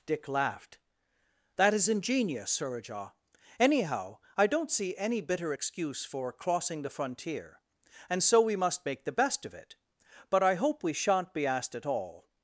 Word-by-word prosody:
Dick 155 -1 -4
laughed. 140 0 -3 0.8
"That 200 +2 +6
is 215 -1 +5
ingenious, 225 - 0
Surajah. 115 -5 -4 0.5
Anyhow, 200 - +2 0.2
I 200 +1 +6
don't 305 +4 -1
see 190 -4 0
any 215 +3 -2
bitter 175 -5 -3
excuse 145 +1 -4
for 130 -2 -6
crossing 175 +2 -2
the 140 - -6
frontier, 135 +3 -8 0.5
and 180 0 +1
so 230 +6 +9
we 220 -2 +3
must 180 -3 -1
make 140 -2 -5
the - - -3
best 265 +4 +1
of - - -11
it; - - -18 0.5
but 190 0 +4
I 190 0 +5
hope 290 +7 -1
we 155 - -1
sha'n't 185 +2 +1
be 145 -2 -1
asked 130 -2 -2
at - - -9
all." - - -5
180 Hz, 170 wpm, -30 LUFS, 140-210 Hz, 0.8 s, so